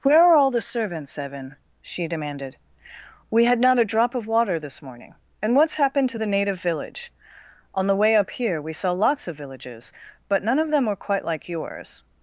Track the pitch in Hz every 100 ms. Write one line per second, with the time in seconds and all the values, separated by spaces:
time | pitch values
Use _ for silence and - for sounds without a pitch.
0 | 269 311 349 320 269 240 - 240 214 170
1 | 143 - 139 139 135 143 _ _ - -
2 | 165 160 147 143 135 - _ _ - -
3 | - - _ 226 233 240 254 254 220 220
4 | 240 254 214 226 226 165 147 - 139 120
5 | 98 - _ _ 214 254 320 - 277 277
6 | 262 226 214 202 202 185 175 160 120 -
7 | - _ - - - _ _ 190 196 196
8 | 214 220 196 - 240 160 151 160 185 180
9 | 220 285 - 147 139 131 127 113 - -
10 | - _ _ 202 202 269 311 294 233 202
11 | - 196 - 160 - 170 143 82 - -
12 | _ _